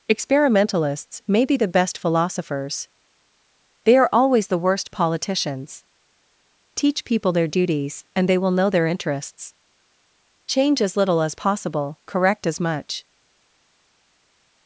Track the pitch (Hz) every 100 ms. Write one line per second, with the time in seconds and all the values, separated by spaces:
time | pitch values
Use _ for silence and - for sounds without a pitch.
0 | - 220 - 277 294 208 208 185 151 147
1 | - - - 202 262 269 202 185 180 -
2 | 170 165 170 - - 139 139 - - _
3 | _ _ _ _ _ _ _ _ - 262
4 | 254 226 269 247 196 175 180 190 - -
5 | 170 165 - 190 156 135 135 - _ _
6 | _ _ _ _ _ _ _ - 285 285
7 | - 226 190 170 165 180 180 151 139 -
8 | _ - 185 185 190 185 196 185 160 180
9 | 156 139 - - - _ _ _ _ _
10 | _ _ _ _ - 262 285 285 202 202
11 | 190 170 156 - 196 208 170 156 143 143
12 | - 185 185 208 165 160 170 160 - -
13 | _ _ _ _ _ _ _ _ _ _
14 | _ _ _ _ _ _